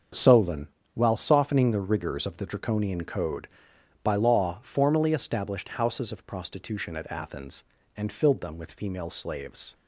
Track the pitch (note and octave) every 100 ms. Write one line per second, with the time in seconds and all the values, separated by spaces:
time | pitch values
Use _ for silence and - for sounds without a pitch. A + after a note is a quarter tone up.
0 | _ - - B2 F2 D2+ D2 _ _ -
1 | A#2 A2+ - D3 C#3 C#3 B2 G#2 F#2+ G#2
2 | E2+ C#2+ G2 - G2 G2+ - G#2+ G#2 F2
3 | E2 G#2 E2 C#2+ - _ _ _ _ _
4 | G#2+ G2+ A#2 A#2 F2+ F#2 - - C#3+ D#3
5 | D#3 D#3 - A2+ G2 G2 - - A#2 -
6 | A#2 G#2 - F#2+ F2 F2 - G#2 - D#2+
7 | D#2 E2+ - C#2+ C#2 - _ _ _ -
8 | G#2 - D3+ A2+ E2+ D#2+ E2 - G#2 F#2
9 | E2 - E2+ D2 C#2 - - -